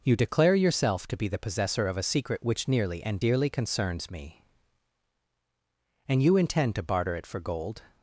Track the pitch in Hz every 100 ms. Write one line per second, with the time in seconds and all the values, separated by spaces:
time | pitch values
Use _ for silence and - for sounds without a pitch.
0 | - 113 117 - 165 196 185 - 123 92
1 | - 95 104 90 113 98 98 - 98 95
2 | 92 147 - 117 117 113 - 131 98 85
3 | 104 98 117 127 143 - 110 - 95 85
4 | - 87 71 - _ _ _ _ _ _
5 | _ _ _ _ _ _ _ _ _ _
6 | - 131 143 190 175 160 127 101 82 92
7 | 90 85 - 98 82 85 87 110 - _